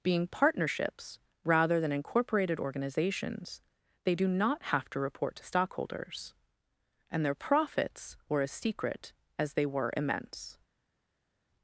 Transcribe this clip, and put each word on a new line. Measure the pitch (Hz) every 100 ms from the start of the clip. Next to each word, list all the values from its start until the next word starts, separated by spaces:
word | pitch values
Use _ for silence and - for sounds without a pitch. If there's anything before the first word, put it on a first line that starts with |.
Being | 190 175
partnerships | 175 - 302 - 156 - - - - - _ _
rather | 165 160 160 170
than | 156
incorporated | 143 - 233 240 214 180 165
organizations, | 139 139 139 156 180 196 - - 175 - _ _ _ _
they | - 175
do | 190
not | 185 214 294
have | - 139 -
to | 139
report | 139 - 139 -
to |
stockholders. | - 180 185 - - - - - - _ _ _ _ _ _ _ _
And | -
their | 151
profits | 143 - 285 311 - - - - - _
were | 147
as | 139
secret | - 220 - 127 - - _ _ -
as | 147
they | - 147
were | 139 117 -
immense. | 143 101 - - - - _ _ _ _ _ _ _ _ _ _